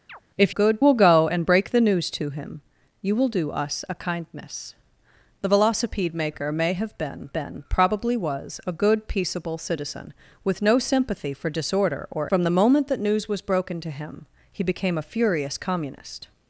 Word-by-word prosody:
If 200 - +4
good 215 +3 +2
will 285 0 +7
go 170 -8 +7
and 170 0 -1
break 185 +2 +4
the 240 -1 +5
news 195 -7 +2
to 150 -2 -4
him, 145 +1 -10 0.4
you 200 +2 0
will 265 +2 +3
do 180 -10 -2
us 145 0 -3
a 185 - -4
kindness.'" 170 -2 -8 0.7
The 195 - -2
velocipede 200 -4 +2
maker 150 -2 -3
may 165 +3 0
have 215 +3 -6
been 145 -2 -7
been 150 -2 -7
probably 215 +6 +2
was 155 -10 -5
a 180 - -2
good, 215 +5 +2
peaceable 180 -4 -3
citizen, 160 -3 -6 0.3
with 190 +1 -2
no 220 +5 +5
sympathy 240 - -1
for 140 +4 -5
disorder 160 0 -1
or 150 0 -5
from 180 +3 +1
the 170 - +2
moment 255 +11 +4
that 270 - -1
news 210 0 -1
was 205 -3 -2
broken 185 -2 -2
to 165 -1 -8
him, 150 +1 -11 0.3
he - - -6
became 185 -2 -1
a 155 -1 -5
furious 160 -9 -1
Communist. 175 -7 -6
180 Hz, 180 wpm, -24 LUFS, 160-210 Hz, 0.7 s, will